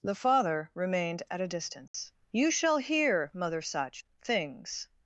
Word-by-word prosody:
The 200 - -1
father 190 -11 +3
remained 180 -1 -1
at 180 - -4
a 185 - -1
distance. 175 -3 -7 0.2
"You 260 +8 +4
shall 320 -1 +4
hear, 295 - +3
mother 170 -3 -2
SUCH 140 -5 -4 0.2
things!" 195 - -2
180 Hz, 145 wpm, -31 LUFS, 160-255 Hz, 0.2 s, You